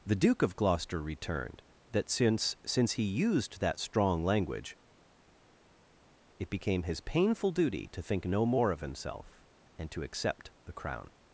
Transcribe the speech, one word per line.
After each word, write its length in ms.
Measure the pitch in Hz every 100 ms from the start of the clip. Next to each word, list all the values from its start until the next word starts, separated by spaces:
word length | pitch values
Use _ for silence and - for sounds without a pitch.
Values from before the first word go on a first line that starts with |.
The 120 | -
Duke 260 | 101 208 247
of 140 | 110
Gloucester 440 | - 101 85 - 87
returned, 640 | 76 76 - 78 58 - _ _ _
that 180 | 107 -
since 460 | - 117 110 - -
since 280 | - - 117
he 100 | -
used 560 | 104 104 220 175 - -
that 200 | 90 -
strong 460 | - 110 98 82
language, 500 | 85 104 78 57 58 - _ _ _ _ _ _ _ _ _ _ _ _ _ _ _ -
it 120 | 92
became 340 | 98 - 92
his 160 | 87 82
painful 520 | - 160 196 226 196
duty 380 | 175 151 85 -
to 100 | -
think 240 | - 98
no 220 | 87 98 117
more 240 | 123 113
of 100 | 80
himself, 640 | 73 67 - 57 - - _ _ _ -
and 140 | 80
to 100 | -
accept 480 | 73 - 107 - - _
the 80 | -
Crown. 380 | - - 60 50 _ _